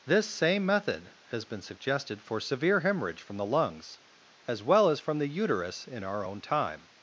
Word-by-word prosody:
This 205 Hz, +9 st, +4 dB
same 195 Hz, -1 st, +2 dB
method 195 Hz, -, +1 dB, 0.2 s
has 115 Hz, -2 st, -5 dB
been 110 Hz, -2 st, -9 dB
suggested 135 Hz, +1 st, -4 dB
for 110 Hz, -1 st, -4 dB
severe 155 Hz, -, +2 dB
hemorrhage 190 Hz, -1 st, -1 dB
from 100 Hz, -, -12 dB
the 100 Hz, -, -2 dB
lungs 100 Hz, -, -1 dB, 0.5 s
as 115 Hz, -4 st, -4 dB
well 210 Hz, -, +7 dB
as 150 Hz, -, +1 dB
from 155 Hz, -1 st, -2 dB
the 145 Hz, -, +1 dB
uterus 200 Hz, +10 st, -2 dB
in 120 Hz, -5 st, -9 dB
our 100 Hz, +1 st, -4 dB
own 100 Hz, +2 st, -8 dB
time. -, -, -2 dB
140 Hz, 190 wpm, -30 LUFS, -, 0.5 s, well